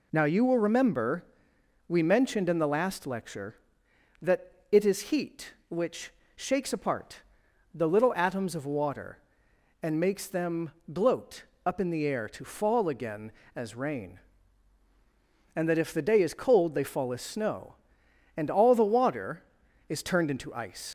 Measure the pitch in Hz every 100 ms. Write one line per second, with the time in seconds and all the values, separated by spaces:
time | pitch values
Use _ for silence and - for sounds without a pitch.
0 | _ 156 151 185 254 254 208 233 262 127
1 | 113 170 - _ _ _ _ _ _ 170
2 | 160 220 262 214 175 170 151 147 185 -
3 | 143 117 - - 101 - _ _ _ _
4 | _ _ 160 180 - _ _ 208 202 190
5 | - 302 175 - - _ _ 170 170 -
6 | - _ _ - - 269 269 208 - 117
7 | - - _ _ _ _ _ 156 160 196
8 | 247 175 180 190 190 160 139 143 147 123
9 | 95 - _ _ _ _ _ _ 165 156
10 | 185 196 - 180 175 170 165 _ - 147
11 | 247 143 - - - _ 180 180 180 165
12 | 147 131 107 - 135 - 214 240 180 120
13 | 117 104 107 - - - 117 113 143 139
14 | 92 95 _ _ _ _ _ _ _ _
15 | _ _ _ _ _ 165 160 165 156 165
16 | 147 220 160 - - 233 170 143 135 151
17 | 127 120 - 214 214 104 - - _ _
18 | _ _ _ - 151 180 240 240 208 233
19 | 254 123 95 165 _ _ _ _ _ 160
20 | - 180 160 131 151 123 104 - -